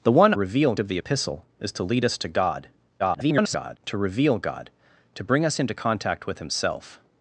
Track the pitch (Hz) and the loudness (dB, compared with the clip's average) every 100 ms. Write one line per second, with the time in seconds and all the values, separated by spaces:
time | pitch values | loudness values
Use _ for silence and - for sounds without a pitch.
0 | 117 131 214 175 92 120 147 107 98 90 | 6 6 6 4 0 2 2 2 -2 -4
1 | - 139 - 73 _ _ 104 - 92 123 | -2 -4 -2 -8 _ _ -10 -4 0 2
2 | 120 - 87 95 92 73 69 _ _ _ | 0 -2 -4 0 0 -2 -12 _ _ _
3 | 95 85 143 151 208 - - - - 101 | -2 0 2 2 0 -2 -6 -12 -8 -4
4 | 98 98 151 110 82 64 60 _ _ _ | -2 2 2 2 -2 -8 -14 _ _ _
5 | _ - 98 139 160 - 123 104 117 110 | _ -14 0 2 2 0 -4 -2 -2 -2
6 | 95 87 - 90 78 - 92 76 - - | -2 -4 -6 -8 -8 -4 -4 -4 -12 -20
7 | _ _ | _ _